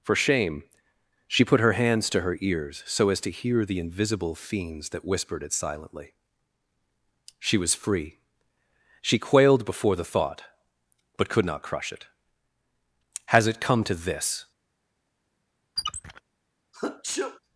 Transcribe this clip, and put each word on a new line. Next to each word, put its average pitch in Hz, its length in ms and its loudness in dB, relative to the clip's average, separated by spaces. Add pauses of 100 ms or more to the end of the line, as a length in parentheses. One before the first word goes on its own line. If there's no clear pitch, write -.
For 107 140 0
shame, 95 480 2 (640)
she - 180 4
put 127 140 4
her 113 140 6
hands 117 360 2
to 92 120 2
her 87 200 -2
ears 80 440 -4
so - 240 2
as 95 120 0
to 98 100 -4
hear 120 340 0
the 95 140 -4
invisible 90 560 -2
fiends 80 540 -8
that - 160 -10
whispered 85 380 -4
it 73 100 -8
silently. 76 600 -8 (1300)
She - 180 0
was 87 180 0
free. 85 440 -4 (840)
She - 160 2
quailed 135 480 6
before 101 300 0
the 85 100 -4
thought, 76 380 -2 (760)
but - 120 0
could 107 160 2
not 78 180 -6
crush - 280 -8
it. - 160 -18 (1200)
"Has 113 200 6
it 110 140 -2
come 120 240 2
to 98 100 -2
this!" 82 500 -6 (3000)